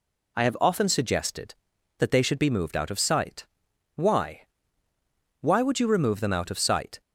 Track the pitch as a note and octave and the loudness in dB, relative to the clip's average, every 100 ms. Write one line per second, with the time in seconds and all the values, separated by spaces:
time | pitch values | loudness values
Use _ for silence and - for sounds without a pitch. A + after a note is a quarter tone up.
0 | _ _ _ - A#2+ A#2 D#3+ F3+ G3+ - | _ _ _ -2 -2 2 2 2 0 0
1 | A#2 E2+ - - - - _ _ _ _ | 0 -2 -2 -10 -14 -18 _ _ _ _
2 | A#2 B2+ B2+ C#3+ D3+ A2 D#2+ D#2 D2+ G2 | 2 2 2 0 0 0 -2 -4 -4 -4
3 | - D3+ - - - _ _ _ _ - | 0 0 -2 -10 -20 _ _ _ _ -2
4 | F#3 E3 D#2 D#2 _ _ _ _ _ _ | 0 2 -2 -10 _ _ _ _ _ _
5 | _ _ _ _ C3+ G3+ B3+ C4 A#3 G#3 | _ _ _ _ 0 2 2 0 2 2
6 | B2+ G#2 G#2+ F2+ F2 F#2+ - F#2 - - | 2 0 -2 -2 -4 -4 0 0 -2 -18
7 | _ | _